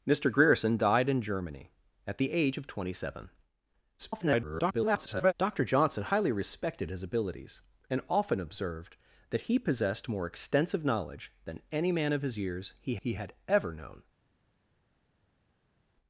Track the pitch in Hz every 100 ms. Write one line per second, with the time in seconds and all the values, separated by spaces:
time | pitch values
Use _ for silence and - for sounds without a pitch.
0 | - 147 135 117 160 123 113 113 107 113
1 | 131 135 107 95 85 69 - _ _ _
2 | - - 135 170 143 143 139 - 92 90
3 | 73 - 53 _ _ _ _ _ _ _
4 | - - 160 123 87 80 180 120 110 104
5 | - 107 180 - 107 - 120 131 151 -
6 | 98 202 185 104 95 - 170 - 82 90
7 | 90 117 98 67 67 - _ _ _ 131
8 | - 185 202 104 80 - 92 82 87 -
9 | _ _ _ 117 - 247 185 123 101 107
10 | - 104 85 - - 139 170 180 147 110
11 | 76 71 - _ - 80 _ 151 175 170
12 | 151 147 139 107 95 90 98 - - 117
13 | 127 92 87 - - 202 90 78 64 50
14 | _ _ _ _ _ _ _ _ _ _
15 | _ _ _ _ _ _ _ _ _ _